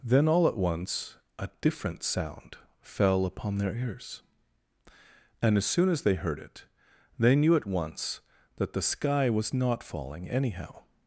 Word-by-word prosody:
Then 130 +5 +5
all 165 +1 +5
at - - -1
once 90 -1 -2 0.2
a - - -6
different - - -1
sound - - -4 0.2
fell 95 -1 +2
upon 100 +2 -5
their 100 +1 -1
ears. 120 -4 -7 1.2
And 110 -3 +4
as 100 - +1
soon 180 +2 +3
as 165 -5 0
they 100 - +4
heard 80 -4 -4
it - - -17 0.5
they 120 +4 +6
knew 155 +3 +6
at 150 - 0
once 85 -5 -3 0.4
that - - -3
the - - -2
sky 145 -2 +1
was 110 -1 0
not 125 -3 0
falling, 75 +5 -9
anyhow. 125 -6 -4
110 Hz, 155 wpm, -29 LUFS, 95-135 Hz, 1.2 s, they